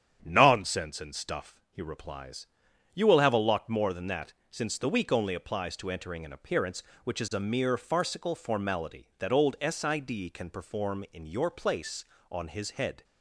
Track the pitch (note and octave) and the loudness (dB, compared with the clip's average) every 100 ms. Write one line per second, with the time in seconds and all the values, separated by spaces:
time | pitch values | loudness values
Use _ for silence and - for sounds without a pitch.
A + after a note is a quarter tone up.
0 | _ _ E2 F#2 C#3 A#2 F2+ F#2+ D#2 - | _ _ 0 8 8 8 0 -4 -6 -10
1 | D2+ D2 - D2+ - _ _ - D#2 D2 | -12 -12 -8 -8 -10 _ _ -10 -10 -10
2 | - C#2+ C2 - - _ _ _ _ - | -10 -12 -12 -16 -18 _ _ _ _ 2
3 | G#3+ D#3+ C#3+ A#2+ A2 G#2 - A2 G#2 F2 | 8 8 8 6 4 2 0 0 0 0
4 | F2+ F2 D2 _ _ - A2 - C3 A#3+ | -4 -6 -8 _ _ -6 -6 -2 0 0
5 | - B2 G2+ F2 - G#2 F2 - F#2+ F2+ | 2 0 0 -4 -4 -6 -4 -6 -6 -6
6 | F2+ E2+ D#2+ C2+ - E3+ F#2 - - - | -6 -10 -10 -14 -2 0 0 -6 -16 -8
7 | - A#2 A2+ G2+ G2+ B2 B2+ B2 - E3 | -6 -4 -4 -4 -2 0 0 -2 -2 -2
8 | F3 - F3 D#3+ - G#2 G2 F#2 D#2 - | -2 -4 -6 -6 -4 -2 0 -2 -4 -12
9 | - _ F#2+ C3 D3 - D3 - D3+ D3+ | -20 _ 2 4 4 2 -4 -4 -4 -4
10 | C3 A2+ F2 - F2+ G2 - G#2+ G2+ G2 | -4 -6 -8 -8 -10 -10 -8 -4 -2 -4
11 | G2 E2+ D#2 F#2+ - - G#3+ A2+ - - | -8 -14 -8 -4 -4 -2 -4 -4 -6 -14
12 | - _ _ F2 E2 G#2 G#2 - A#2 - | -16 _ _ -10 -8 -8 -8 -6 -6 -6
13 | _ _ | _ _